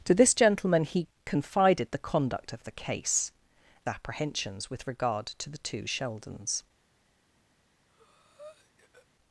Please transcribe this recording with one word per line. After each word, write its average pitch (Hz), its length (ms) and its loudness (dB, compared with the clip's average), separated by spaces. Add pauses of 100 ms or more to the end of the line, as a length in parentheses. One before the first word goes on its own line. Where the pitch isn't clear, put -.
To 180 100 6
this 247 180 8
gentleman 196 500 4
he 165 260 -2 (160)
confided 190 640 4
the - 80 -6
conduct 131 540 -2
of 117 100 -16
the - 80 -14
case; - 600 -4 (560)
apprehensions 113 800 -6
with - 160 -10
regard 117 420 -4
to - 220 -12
the 147 100 -14
two 104 280 -8
Sheldons. 107 800 -8 (2750)